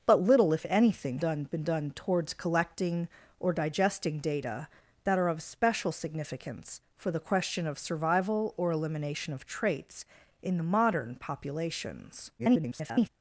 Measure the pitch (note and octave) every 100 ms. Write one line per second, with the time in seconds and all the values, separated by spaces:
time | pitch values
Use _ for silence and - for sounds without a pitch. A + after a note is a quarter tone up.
0 | - F#3 F#3 C4 F3 D#3 - G3+ A#3 -
1 | C#3 C3 E3 D3+ C#3+ D#3+ D#3 D#3+ D3 -
2 | - F3+ D#3+ - F3 E3 E3+ - F3+ E3+
3 | E3+ - - _ F3+ E3 D#3 D3+ F#3+ -
4 | D#3+ D3+ D3+ D3 C3 A2 D3+ - _ _
5 | - F#3+ F3+ D#3+ - - A3+ A3 F3+ -
6 | D#3 D#3 D3 C3 - A#2 - - _ _
7 | F#3+ D#3+ - F#3+ - - D#3+ C#3 - D#3+
8 | D#3+ F3+ F#3 G#3+ G#3+ - F3 D#3+ D#3 D#3
9 | D3 D3+ - C3+ - - G#3+ C#3+ - -
10 | - - _ _ F#3 F3+ E3 G3+ A3+ F3
11 | A#2 B2 - C#3+ C#3+ D3+ E3 - G#2+ C2
12 | - - - _ - A#3 B2 - D#3 -
13 | G#3+ _